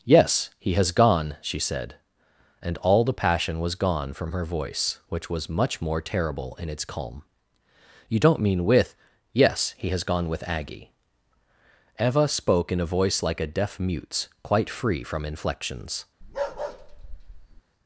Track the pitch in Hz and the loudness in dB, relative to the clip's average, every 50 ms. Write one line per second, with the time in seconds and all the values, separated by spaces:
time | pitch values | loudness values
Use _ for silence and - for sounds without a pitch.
0 | _ 113 139 165 - - - - - - _ _ - 98 87 101 95 85 87 - | _ 10 8 8 8 6 2 -2 -2 -6 _ _ -2 0 2 2 2 2 4 6
1 | 117 117 95 80 78 76 73 - - - - 78 - - 76 65 60 60 - - | 6 6 6 4 0 -4 -8 -8 -8 -8 -6 -4 -4 -4 -4 -6 -6 -8 -12 -20
2 | _ _ _ _ _ _ _ _ _ _ _ _ - 87 82 - - 92 98 110 | _ _ _ _ _ _ _ _ _ _ _ _ -6 -6 -6 0 4 4 6 6
3 | 120 127 - - - 90 85 80 - - 80 82 82 85 87 - 98 92 85 76 | 4 2 0 0 2 2 2 2 0 -2 -2 -2 -2 -4 -2 0 0 0 0 -2
4 | 71 69 69 - 82 80 80 90 87 82 87 80 69 - - - - - - - | -4 -6 -6 -6 -6 -6 -4 -4 -4 -4 -4 -4 -4 -6 -4 -4 -4 -4 -6 -8
5 | _ _ - 85 - - 85 80 76 - 82 85 120 123 - - 87 78 80 82 | _ _ -6 -6 -4 -4 -6 -6 -4 -4 -2 0 0 -2 -2 -4 -4 -2 -2 -4
6 | - - - 95 82 78 71 67 67 64 - - - 80 76 - - - - - | -4 -2 -2 -2 -2 -2 -4 -6 -8 -8 -10 -10 -8 -8 -8 -8 -8 -8 -6 -8
7 | 69 58 60 71 - _ _ _ _ _ _ _ _ _ _ _ _ - - - | -8 -8 -10 -14 -18 _ _ _ _ _ _ _ _ _ _ _ _ -20 -20 -20
8 | _ _ 113 107 120 160 156 - 104 101 95 90 87 92 123 120 95 - - _ | _ _ 0 4 6 4 4 6 2 2 2 2 4 6 6 6 4 2 -4 _
9 | _ _ _ _ _ _ _ 117 131 - - - - - - - - 90 92 87 | _ _ _ _ _ _ _ 6 6 6 4 0 -6 -6 -6 -6 -4 -2 -2 -2
10 | - - 90 90 85 80 80 - - - 85 78 71 - - 50 - _ _ _ | -2 -2 -2 0 0 -2 -4 -6 -4 -6 -6 -6 -6 -8 -12 -16 -18 _ _ _
11 | _ _ _ _ _ _ _ _ _ _ _ _ _ _ _ _ _ _ _ - | _ _ _ _ _ _ _ _ _ _ _ _ _ _ _ _ _ _ _ -2
12 | 113 127 123 147 151 143 - - - - 98 87 85 - 92 87 87 80 85 90 | 0 2 4 4 2 2 0 -2 2 2 2 2 2 0 -2 -2 0 0 0 0
13 | 95 98 - - - 82 82 - 82 78 78 95 101 - - - 92 92 87 69 | 2 2 0 0 -2 -2 -2 -2 -4 -4 -2 -2 -4 -4 -4 -4 -2 -2 -2 -4
14 | - _ - - - - _ _ - - 104 107 110 - - - - 117 92 67 | -6 _ -8 -8 -8 -8 _ _ -2 2 2 2 2 0 -6 -4 -2 -2 -2 -2
15 | 58 - - 78 76 76 76 - - 82 71 _ - - 67 60 - - - - | -4 -6 -6 -6 -4 -6 -8 -4 -4 -6 -4 _ -8 -10 -8 -10 -10 -10 -10 -10
16 | - _ _ _ - - - 554 571 - - - - - - - - - - - | -10 _ _ _ -20 -14 -6 -6 -6 -6 -6 -10 -10 -10 -10 -14 -18 -20 -18 -16
17 | - - - - - - - - - _ - - _ _ _ _ _ | -12 -12 -12 -12 -12 -16 -18 -18 -18 _ -20 -20 _ _ _ _ _